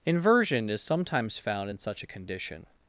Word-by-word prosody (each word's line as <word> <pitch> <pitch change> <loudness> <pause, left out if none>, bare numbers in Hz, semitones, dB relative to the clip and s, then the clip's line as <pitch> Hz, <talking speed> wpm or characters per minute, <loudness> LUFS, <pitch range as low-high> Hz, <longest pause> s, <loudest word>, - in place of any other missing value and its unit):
Inversion 170 - +4
is 105 -1 -1
sometimes 140 - 0
found 100 -1 -3
in 100 -1 -8
such 105 +1 -7
a - - -11
condition. 95 -1 -9
110 Hz, 165 wpm, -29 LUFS, 100-170 Hz, -, Inversion